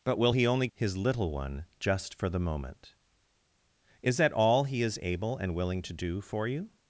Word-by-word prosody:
But 130 -2 +1
will 120 +2 +5
He 125 -1 +4
only 125 +1 +3
His 100 -5 -2
little 110 -3 0
one 70 +1 -7
just 95 -1 -1
for 95 - -2
the 95 - -2
moment? 75 -6 -6 1.1
is 125 -1 +2
that 155 -2 +6
all 115 +5 +5
He 135 -3 -2
is 110 -2 -1
able 90 +7 -2
and 95 -7 -3
willing 90 +1 -2
to - - -9
do 90 +3 -5
for 105 +3 -3
you? 160 - -5
100 Hz, 200 wpm, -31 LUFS, 90-125 Hz, 1.1 s, that